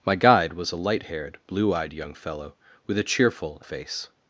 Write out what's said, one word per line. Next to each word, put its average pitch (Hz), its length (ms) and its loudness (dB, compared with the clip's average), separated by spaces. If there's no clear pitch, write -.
My 98 120 2
guide 92 380 6
was 85 180 -8
a 87 60 -6
light 98 260 -2
haired, 76 420 -10
blue 98 280 0
eyed 80 200 -4
young 76 220 -12
fellow 76 400 -10
with 101 100 -2
a 104 60 0
cheerful 85 580 0
face. - 500 -12